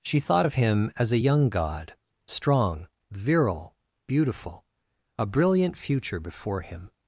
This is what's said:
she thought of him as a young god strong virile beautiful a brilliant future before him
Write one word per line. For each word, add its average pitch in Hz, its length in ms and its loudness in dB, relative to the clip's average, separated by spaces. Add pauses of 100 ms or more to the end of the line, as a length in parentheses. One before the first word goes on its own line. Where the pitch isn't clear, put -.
she - 160 0
thought 175 280 2
of 143 100 -2
him 110 420 4
as 120 160 0
a 120 60 2
young 135 320 4
god 80 460 -2 (320)
strong 98 640 0 (240)
virile 101 640 -2 (320)
beautiful 127 580 -2 (520)
a 110 100 -2
brilliant 175 500 2
future 131 420 -4
before 87 440 -6
him 87 280 -14 (180)